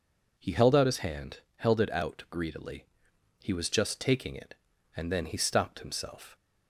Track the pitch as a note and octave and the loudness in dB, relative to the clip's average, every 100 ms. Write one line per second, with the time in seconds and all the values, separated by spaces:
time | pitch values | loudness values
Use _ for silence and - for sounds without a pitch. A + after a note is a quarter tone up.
0 | _ _ _ _ - F2 B2 C#3+ C3 - | _ _ _ _ -6 6 8 8 4 0
1 | E2+ D2 C2+ - _ _ A#2 A2+ G#2+ E2+ | -6 -6 -10 -16 _ _ 2 4 2 0
2 | E2 - - E2+ E2 C#2+ - C#2 _ _ | -4 -8 -10 -6 -6 -6 -12 -14 _ _
3 | _ _ _ _ - F2+ E2+ - G#2 - | _ _ _ _ -4 -2 0 0 0 -2
4 | - C3+ - C2 - - _ _ _ - | 0 0 -2 -10 -14 -20 _ _ _ -8
5 | E2+ F2+ D#2+ F#2+ - A2 F2+ - D2+ - | -2 -2 -2 -4 0 0 0 -8 -10 -10
6 | - - - - _ _ | -10 -14 -20 -20 _ _